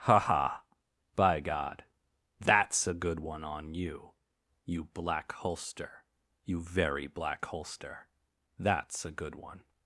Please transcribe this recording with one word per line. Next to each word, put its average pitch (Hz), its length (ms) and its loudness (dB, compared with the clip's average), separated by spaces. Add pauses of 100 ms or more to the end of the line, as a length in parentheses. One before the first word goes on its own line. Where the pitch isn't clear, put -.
Ha, 110 120 10
ha, 71 460 2 (520)
by 90 240 6
God, 73 440 -4 (560)
that's - 480 4
a 90 80 0
good 85 240 -2
one 78 240 -8
on 76 320 -8
you, 82 380 -6 (520)
you 85 200 -4
Black 82 460 -6
Holster, - 760 -8 (380)
you 87 160 -2
Very 82 460 0
Black 76 400 -6
Holster. - 640 -12 (500)
That's - 480 0
a 82 60 -8
good 76 240 -8
one. - 260 -16 (240)